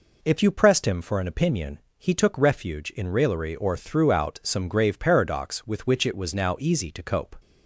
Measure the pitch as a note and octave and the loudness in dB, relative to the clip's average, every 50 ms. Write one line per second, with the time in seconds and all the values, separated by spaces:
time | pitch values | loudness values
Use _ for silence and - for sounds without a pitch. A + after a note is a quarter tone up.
0 | _ _ _ _ _ D#3 D#3 - G#3 G3+ F#3+ - - G#3 F#3+ - - - F#2 F2+ | _ _ _ _ _ -2 0 2 2 2 4 6 6 6 6 6 0 -2 -2 -2
1 | - - G#2 G2 F#2 F2+ - - E3 F3 C3+ F2+ D2+ C#2+ C#2+ - _ _ _ _ | -4 -2 -2 -2 -2 -4 -2 0 0 0 0 -2 -4 -6 -10 -14 _ _ _ _
2 | - - F3+ - - G3+ - C3+ C3+ C#3+ B2+ - - F2 D#2 D2 D2+ - - - | -4 -2 0 2 2 0 2 4 2 2 2 0 -6 -6 -6 -6 -8 -10 -8 -6
3 | G2 F2+ F2+ A#2 D3+ C3 F#2 D#2+ D#2+ D#2+ E2 - G#2 F#2+ F2 D#2+ - - - D#3 | -4 -2 0 0 2 2 0 -2 -4 -4 -6 -2 -2 -2 -2 -2 -6 -4 0 2
4 | D#3+ C#3+ G2+ D#2+ D2 - - - _ - - G2+ F#2 E2 F#2+ G#2+ A2 G#2 F#2+ _ | 4 4 4 2 0 -2 -6 -10 _ -6 -4 -4 -4 0 0 2 2 2 0 _
5 | - D#3+ F3 C#3 F#2 D#2 D#2 C#2 C#2 - - - _ G#2 G#2+ - - - B2+ B2+ | 2 4 4 4 4 2 -2 -6 -6 -8 -10 -12 _ -8 -8 -4 0 0 0 0
6 | - B2 - G2 F#2+ E2+ F2 G2+ F#2+ F2+ F2+ - C#3 D#3+ F3 C#3 F#2+ D2+ - - | 0 -4 -2 -4 -6 -4 -2 -2 0 -2 -2 -2 -2 -2 -2 -2 -2 -8 -10 -12
7 | D#2+ - G2+ D#2+ - _ - - _ _ _ _ _ | -6 -4 -2 -2 -4 _ -16 -20 _ _ _ _ _